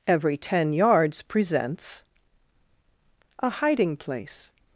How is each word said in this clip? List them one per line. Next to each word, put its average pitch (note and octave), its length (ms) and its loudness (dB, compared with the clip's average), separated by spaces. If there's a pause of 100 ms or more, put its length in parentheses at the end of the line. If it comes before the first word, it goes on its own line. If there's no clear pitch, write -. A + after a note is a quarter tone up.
Every D#3 300 2
ten D#3 360 0
yards E3 480 4
presents E3 800 -4 (1400)
a B3+ 100 -2
hiding A#3 480 0
place. - 540 -10 (240)